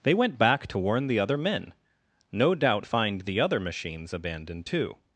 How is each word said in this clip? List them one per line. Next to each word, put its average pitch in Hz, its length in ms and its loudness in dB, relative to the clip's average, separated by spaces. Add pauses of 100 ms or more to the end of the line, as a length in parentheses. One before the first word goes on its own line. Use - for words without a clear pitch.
They 143 100 4
went 208 240 2
back 117 300 4
to - 120 -4
warn 110 280 0
the 120 120 2
other 139 180 0
men. 147 360 -4 (580)
No 135 240 2
doubt 123 300 2
find 104 400 -2
the 98 180 -2
other 147 180 0
machines 82 540 -8
abandoned, 85 540 -8
too." 127 320 -4 (180)